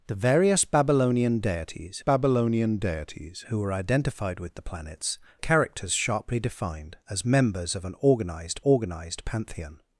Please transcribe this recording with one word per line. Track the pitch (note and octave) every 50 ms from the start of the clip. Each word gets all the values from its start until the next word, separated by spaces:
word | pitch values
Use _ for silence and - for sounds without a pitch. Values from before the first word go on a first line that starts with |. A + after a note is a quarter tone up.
| _
The | - A2
various | G2 G2+ B2 C3+ E3 F#3+ G3 G3 F3+ -
Babylonian | - - D3 C#3+ C#3 D3 C3+ B2+ B2+ B2 B2 A#2+ A#2+ A#2 A2
deities | G#2+ G#2+ F2+ E2+ D#2+ - - - D#2+ F2 - -
Babylonian | - D3 C#3 C3 C#3 C#3 B2+ A#2+ A#2 A#2 A2+ A2+ A2+ A2+ A2
deities | G2+ G#2+ F#2+ E2 D#2 D2+ - - - D#2+ D#2+ E2+ - - -
who | A2+ G#2+
were | G2+ G2 F#2+
identified | F#2+ F#2+ F#2 B2 C#3 C#3 C3+ - - G#2+ F#2+ F2+ F2
with | F2 F2 _
the | -
planets | - - - E2 D#2 D2+ D#2 _ - - - - - - _
characters | _ - - D#3+ D#3 C3+ - _ - - F#2 -
sharply | - - - G#2+ G#2+ - - A#2+ A#2
defined | A2 - - - A2 F2 D#2+ D#2 D2+ D#2 - _ _ -
as | G#2 F#2+ -
members | A#2+ C3 C#3 C3 A2+ F#2 F#2 F2 E2 -
of | F#2+ E2+
an | F#2+ F2+ -
organized | - C#3 C3+ A2+ G2+ F2 E2 D#2+ E2+ E2+ - -
organized | - C#3+ C#3 B2 A2 F2+ E2+ D#2+ E2 E2+ - - -
pantheon. | - - A2+ G#2+ - - - D#2+ D2+ D#2 - _ _ _